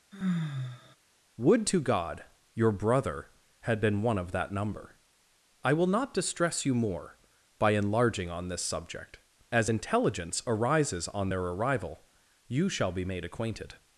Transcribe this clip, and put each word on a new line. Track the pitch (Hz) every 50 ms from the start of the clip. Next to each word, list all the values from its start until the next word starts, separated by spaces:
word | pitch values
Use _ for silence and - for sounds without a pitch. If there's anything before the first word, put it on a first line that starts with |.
| _ _ 196 196 185 185 175 170 160 151 139 135 131 127 123 - - - - _ _ _ _ _ _ _ _
Would | - 113 147 226 240 214
to | - - 180
God | 135 127 113 92 85 80 76 - - - _ _ _ _
your | _ 113 110 113
brother | 107 95 104 107 123 139 120 90 73 71 - - _ _ _ _ _ _
had | - 123 113 104
been | 104 107 104 101
one | 104 120 110 95
of | 90 87
that | 92 92 82 -
number! | 98 101 104 107 98 - - - - _ _ _ _ _ _ _ _ _ _ _ _ _ -
I | 131 147
will | 160 180
not | 185 190 226 277 - -
distress | 196 170 - - - 170 165 - - -
you | 135 127
more | 117 117 104 87 76 78 - - _ _ _ _ _ _ _ _
by | _ 113 107
enlarging | 104 104 101 101 104 117 123 117 - - 90 85
on | 85 85 90 90
this | 87 85
subject; | - - - 82 85 - - - - - - - _ _ _ _ _ _
as | - 117 110 117
intelligence | 113 107 - - - 240 254 156 101 - 85 82 - - -
arises | - 113 104 117 123 151 160 147 - 98 87 82
on | - - 101 98 95
their | 95 92
arrival, | 90 90 87 92 113 135 139 120 - 78 78 - - _ _ _ _ _ _ _ _
you | _ 117 139 185 196
shall | - - 113 95
be | 87 92 92
made | 92 95 90 85
acquainted. | 87 - - 113 113 104 - 82 - - - _ _ _